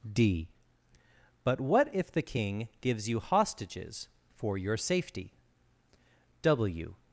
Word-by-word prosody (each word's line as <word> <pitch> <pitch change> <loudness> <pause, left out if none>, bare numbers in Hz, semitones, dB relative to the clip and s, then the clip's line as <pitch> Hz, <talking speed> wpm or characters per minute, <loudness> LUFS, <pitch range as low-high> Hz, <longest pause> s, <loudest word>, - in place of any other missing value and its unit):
D. 100 -7 +3 0.9
But 125 +1 +2
what 230 - +5
if 185 -3 -1
the 165 - +1
king 110 -6 -3
gives 115 -4 -1
you 115 -1 +1
hostages 185 - 0 0.3
for 100 -2 -3
your 105 +4 -1
safety? 145 - -2 1.1
W. 105 - +2
115 Hz, 110 wpm, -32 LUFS, 100-155 Hz, 1.1 s, what